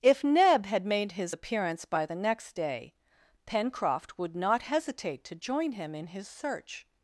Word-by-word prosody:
If 270 +1 +7
Neb 310 - +7
had 195 -2 0
made 205 -1 +1
his 175 -3 -4
appearance 170 -3 -2
by 155 - 0
the 165 - -7
next 220 +5 -1
day, - - -5 0.5
Pencroft 220 -3 -1
would 175 -1 -5
not 205 +7 +2
hesitate 285 - -3
to 175 - -11
join 275 - -2
him 160 -7 -8
in 155 +3 -9
his 195 +2 -11
search. 290 -2 -7
205 Hz, 170 wpm, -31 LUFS, 175-265 Hz, 0.5 s, If